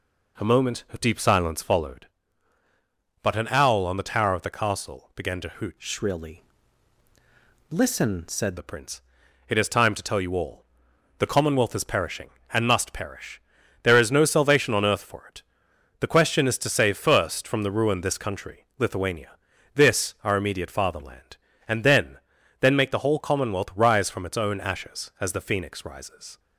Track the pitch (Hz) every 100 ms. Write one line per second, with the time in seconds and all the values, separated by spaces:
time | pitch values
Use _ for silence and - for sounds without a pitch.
0 | _ _ _ - 104 123 131 117 - -
1 | 120 104 - 98 85 80 - 92 73 62
2 | - _ _ _ _ _ _ _ _ _
3 | _ _ 110 104 113 131 143 107 90 95
4 | - 117 104 92 - - 107 98 - 67
5 | _ - 95 90 85 - 101 - - -
6 | 104 87 80 78 _ _ _ _ _ _
7 | _ _ _ _ _ _ _ 160 254 -
8 | 123 90 80 - 104 87 - 76 67 -
9 | _ _ _ _ _ 107 - 120 113 101
10 | - 104 90 90 76 - _ _ _ _
11 | _ _ - 143 151 135 117 101 - 104
12 | 85 - 64 _ _ 117 120 113 - -
13 | 78 67 - - _ _ _ _ 120 120
14 | 110 143 156 160 143 143 - 104 104 98
15 | - - - - _ _ _ _ _ _
16 | - 160 156 - 131 - 110 - 107 95
17 | - 123 80 - - 117 101 104 110 92
18 | 90 - 107 98 - - _ _ 117 98
19 | 95 82 - - _ _ _ - 143 -
20 | - - 107 101 101 92 85 - 92 80
21 | 69 62 _ - _ _ - 113 117 139
22 | 73 67 _ _ _ _ 131 139 135 110
23 | 139 151 - 143 123 92 98 92 117 107
24 | 95 - 90 - 104 98 98 90 - -
25 | - _ 95 92 - 101 78 - 80 69
26 | - _ - - _